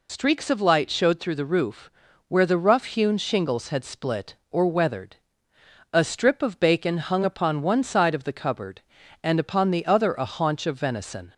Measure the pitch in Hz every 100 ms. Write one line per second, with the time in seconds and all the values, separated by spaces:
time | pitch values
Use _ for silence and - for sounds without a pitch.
0 | _ - 269 302 - 214 190 156 - -
1 | 175 170 180 147 139 180 120 - - _
2 | _ _ _ 185 180 175 190 254 - 226
3 | 208 208 - 208 156 120 - 139 - -
4 | 139 107 - - _ 165 180 165 165 104
5 | 95 - _ _ _ _ _ _ _ 165
6 | 160 - 240 277 262 180 165 165 170 170
7 | - 185 190 - 165 151 151 240 254 208
8 | 170 156 135 - 143 117 98 95 _ _
9 | - - 160 160 156 196 190 175 165 214
10 | 214 - 127 - 160 151 170 135 139 117
11 | - 101 90